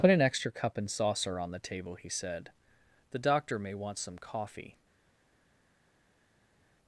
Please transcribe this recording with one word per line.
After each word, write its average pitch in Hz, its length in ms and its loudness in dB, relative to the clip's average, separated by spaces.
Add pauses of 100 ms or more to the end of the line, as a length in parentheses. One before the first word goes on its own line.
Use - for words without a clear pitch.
"Put 185 80 10
an 185 120 8
extra 131 300 2
cup - 280 -2
and 104 100 -4
saucer 101 500 0
on 87 120 -4
the 90 80 -8
table," 90 340 -6
he 87 160 -12
said; 85 400 -6 (600)
"the 131 80 -4
doctor 143 400 2
may 101 160 -4
want 101 240 -6
some 90 180 -8
coffee." - 640 -10 (2000)